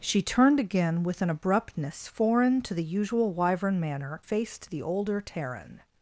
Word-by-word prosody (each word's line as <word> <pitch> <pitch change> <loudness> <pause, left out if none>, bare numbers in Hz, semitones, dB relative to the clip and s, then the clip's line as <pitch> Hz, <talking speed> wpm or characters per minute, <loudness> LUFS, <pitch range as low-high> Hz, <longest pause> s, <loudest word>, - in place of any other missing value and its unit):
She 200 -2 +2
turned 270 +4 +6
again 175 -7 +1
with 180 +2 -3
an 185 - +1
abruptness 165 -2 -2
foreign 245 +3 +3
to 215 - -7
the 170 -2 -2
usual 210 +5 0
Wyvern 180 +2 +1
manner 145 0 -6
faced 220 -2 -5
the 155 -4 -6
older 205 +5 -2
Terran. 135 -10 -9
190 Hz, 160 wpm, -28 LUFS, 165-220 Hz, -, turned